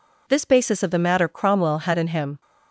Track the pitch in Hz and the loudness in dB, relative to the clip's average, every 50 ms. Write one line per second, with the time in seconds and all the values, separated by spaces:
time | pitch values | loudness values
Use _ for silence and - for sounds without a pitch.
0 | _ _ _ _ _ _ 269 302 - _ 269 254 247 - 214 - - 165 180 170 | _ _ _ _ _ _ -2 -2 2 _ 2 2 4 0 -2 -2 -2 -2 0 0
1 | 175 175 180 185 170 160 _ - - 196 202 196 175 156 151 156 151 180 170 170 | 0 0 2 0 0 -2 _ -2 0 0 2 2 0 0 -2 -2 -2 -2 -2 -2
2 | 165 165 165 160 147 139 147 - _ _ _ _ _ _ | -2 -2 -2 -4 -4 -6 -8 -12 _ _ _ _ _ _